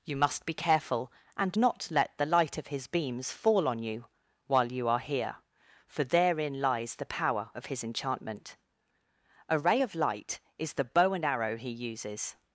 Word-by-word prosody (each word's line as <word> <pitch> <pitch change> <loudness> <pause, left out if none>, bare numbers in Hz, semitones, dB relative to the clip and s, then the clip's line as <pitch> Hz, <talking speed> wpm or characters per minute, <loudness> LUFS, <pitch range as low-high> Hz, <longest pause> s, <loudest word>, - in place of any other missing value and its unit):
You 150 -4 -5
must 145 +1 +1
be 165 - -2
careful 155 -7 +1 0.3
and 195 0 0
not 240 +3 +3
let 145 -3 +2
the 145 - +2
light 165 0 +3
of 155 - -6
his 140 -3 -6
beams 130 -7 -2
fall 210 -8 +3
on 120 -3 0
you, 115 0 -6 0.4
while 130 -3 +4
you 125 -1 -3
are 120 +1 +4
here, 135 -1 -3 0.5
for 145 - -2
therein 155 -2 +2
lies 120 -4 0
the - - -7
power - - -1
of - - -9
his 130 -3 -4
enchantment. 115 -2 -5 0.9
A 160 - +4
ray 240 - +4
of 240 -10 -1
light 130 -10 -1 0.2
is 160 -2 -4
the - - 0
bow 175 +9 +4
and 180 -4 -3
arrow 115 -6 0
he 125 +3 -7
uses." 115 -3 -6
140 Hz, 180 wpm, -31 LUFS, 120-160 Hz, 0.9 s, while